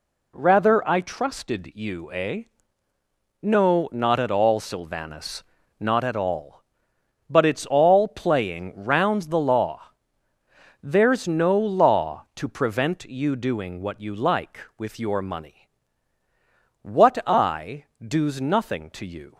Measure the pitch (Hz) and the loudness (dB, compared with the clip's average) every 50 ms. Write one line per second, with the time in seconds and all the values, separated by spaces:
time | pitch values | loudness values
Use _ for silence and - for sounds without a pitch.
0 | _ _ _ _ _ _ _ - 135 175 190 202 170 220 220 214 - - 170 185 | _ _ _ _ _ _ _ 2 4 6 6 6 6 6 4 4 2 0 -2 -2
1 | 180 - - - 247 277 - - - - 120 95 87 76 _ 104 107 107 92 85 | -2 -6 -6 -6 -6 -6 -6 -10 -8 -6 -6 -6 -6 -12 _ -8 -8 -6 -6 -8
2 | 82 76 87 90 92 104 151 214 233 _ _ _ _ _ _ _ _ _ _ _ | -10 -8 -6 -6 -4 -4 -6 -8 -10 _ _ _ _ _ _ _ _ _ _ _
3 | _ _ _ _ _ _ _ _ - 202 220 208 196 185 175 175 165 - - 120 | _ _ _ _ _ _ _ _ -2 0 2 4 4 4 4 2 0 -2 -4 -2
4 | 120 117 117 123 127 110 101 101 107 113 110 110 - - 107 90 87 80 87 82 | 2 2 2 2 2 0 2 4 4 4 4 2 -2 -8 -8 -10 -8 -8 -8 -10
5 | 80 80 76 76 - - - - _ _ _ _ _ _ _ _ 104 110 113 117 | -8 -10 -14 -14 -14 -14 -14 -14 _ _ _ _ _ _ _ _ -2 0 0 2
6 | 123 127 110 107 95 92 87 78 73 69 - _ _ _ _ _ _ _ _ _ | 0 0 -2 -2 -2 -2 -2 -4 -8 -16 -20 _ _ _ _ _ _ _ _ _
7 | _ _ _ _ _ _ 135 165 156 156 143 - - - 143 143 156 175 185 202 | _ _ _ _ _ _ 2 4 4 4 0 0 -6 0 2 4 6 6 6 4
8 | 214 208 _ - - 180 156 135 110 92 85 82 90 95 - 95 101 117 139 156 | 4 0 _ -6 0 0 2 2 0 -2 -6 -8 -10 -12 -12 -10 -2 0 2 2
9 | 190 208 214 208 170 151 160 165 147 131 127 120 98 82 71 - - _ _ _ | 2 0 0 -2 -4 -2 -2 -2 2 2 2 2 0 -2 -6 -12 -16 _ _ _
10 | _ _ _ _ _ _ _ _ _ _ _ _ - - _ _ - 143 147 196 | _ _ _ _ _ _ _ _ _ _ _ _ -20 -20 _ _ -10 0 2 4
11 | 220 247 262 - - 180 165 160 165 180 190 202 220 208 190 185 170 135 110 92 | 4 4 4 0 -2 -2 0 2 2 2 2 2 0 -2 2 4 6 6 6 4
12 | 80 78 76 85 - _ _ - 156 117 _ - 135 113 101 127 131 156 180 _ | 0 -2 -8 -12 -16 _ _ -10 -10 -10 _ -2 -2 -2 0 0 -2 -2 -2 _
13 | - - 131 131 143 147 139 123 110 131 123 107 95 90 90 90 95 101 101 - | -10 -14 -8 -4 -2 -2 -2 -2 -2 -4 -4 -4 -6 -8 -8 -6 -8 -8 -8 -8
14 | 104 107 101 101 127 170 175 107 78 _ - - - - _ _ 110 107 - - | -10 -10 -6 -2 -2 0 0 -2 -4 _ -18 -20 -20 -20 _ _ -10 -10 -8 -6
15 | 113 104 101 98 95 95 90 82 78 71 _ _ _ _ _ _ _ _ _ _ | -4 -2 -2 -2 -2 -4 -8 -10 -10 -14 _ _ _ _ _ _ _ _ _ _
16 | _ _ _ _ _ _ _ _ _ _ _ _ _ _ _ _ _ 101 107 143 | _ _ _ _ _ _ _ _ _ _ _ _ _ _ _ _ _ -4 4 6
17 | 208 254 247 - - - 202 147 110 92 80 78 78 90 127 147 _ _ _ _ | 6 6 6 0 -2 0 2 2 2 0 -2 -6 -10 -12 -14 -16 _ _ _ _
18 | 113 107 143 160 151 147 135 135 131 143 190 226 - - 101 80 78 78 - - | -10 -2 -2 0 0 0 -2 -4 -2 0 0 -2 -2 -2 -8 -8 -8 -14 -14 -12
19 | 110 90 85 80 71 67 _ | -12 -12 -12 -12 -14 -16 _